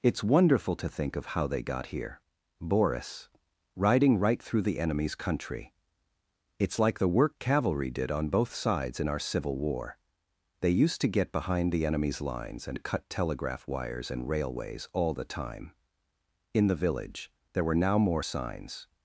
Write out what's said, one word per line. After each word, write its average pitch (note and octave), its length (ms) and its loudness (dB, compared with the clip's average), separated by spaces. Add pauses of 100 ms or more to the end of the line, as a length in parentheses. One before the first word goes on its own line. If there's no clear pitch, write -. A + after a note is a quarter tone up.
It's - 200 2
wonderful C3+ 540 4
to - 120 -4
think C#2+ 260 -4
of C#2 120 -4
how D#2+ 180 -2
they C2+ 160 -2
got B1+ 260 -6
here, A#1 340 -8 (380)
Boris, F2 720 0 (460)
riding A#2+ 420 6
right G#2 240 2
through A2 220 0
the F#2 160 0
enemy's D2+ 340 0
country! - 640 -6 (840)
It's - 220 0
like A2 240 2
the G2 80 2
work A#2 320 2
cavalry G2+ 500 0
did C2 220 -4
on D2+ 180 -2
both G#2+ 240 2
sides C#2+ 460 -2
in D2+ 100 0
our D2 80 -2
Civil D2 400 -2
War. C2 400 -4 (640)
They F2+ 240 4
used - 160 -4
to C3 60 2
get F#2+ 240 0
behind F2 400 0
the E2 140 0
enemy's D2+ 360 0
lines A#1+ 460 -8
and C2+ 160 -8
cut - 260 -6
telegraph D2 580 -4
wires B1 440 -6
and B1 180 -4
railways B1 640 -4
all E2+ 220 0
the B1+ 100 -6
time." A1 480 -8 (800)
In G#2 140 4
the F#2+ 80 4
village, C#2+ 560 -4 (220)
there F2 120 0
were D#2+ 100 2
now F#2+ 220 4
more F2 260 2
signs G#1 680 -8 (160)